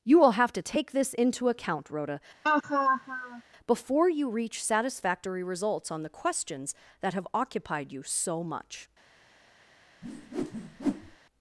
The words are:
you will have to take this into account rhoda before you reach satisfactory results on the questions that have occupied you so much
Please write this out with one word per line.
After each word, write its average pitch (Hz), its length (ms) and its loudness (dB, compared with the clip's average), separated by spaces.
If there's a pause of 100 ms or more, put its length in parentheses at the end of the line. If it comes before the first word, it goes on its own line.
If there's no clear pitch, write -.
you 269 140 8
will 285 140 10
have 240 220 2
to 196 100 -4
take - 300 -2
this 269 200 2
into 247 340 2
account 180 440 -2
rhoda 147 280 -4 (1500)
before 285 420 4
you 294 180 0
reach 226 360 -4
satisfactory 190 800 -2
results 180 480 -4
on 156 100 -6
the 156 80 -8
questions - 640 -6 (280)
that 185 120 -2
have 180 180 -4
occupied 165 600 -4
you 135 100 -10
so 170 400 -2
much - 480 -8 (2500)